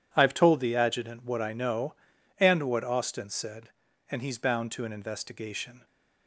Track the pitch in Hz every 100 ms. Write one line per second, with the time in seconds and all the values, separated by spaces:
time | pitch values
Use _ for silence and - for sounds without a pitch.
0 | _ - 135 - 170 151 127 117 120 123
1 | 117 117 123 120 110 110 127 113 143 -
2 | _ _ _ _ 185 175 139 117 123 123
3 | - - 104 - 110 110 117 _ _ _
4 | _ 135 139 117 131 117 117 - 117 104
5 | 104 107 - - 110 101 - 123 _ _
6 | _ _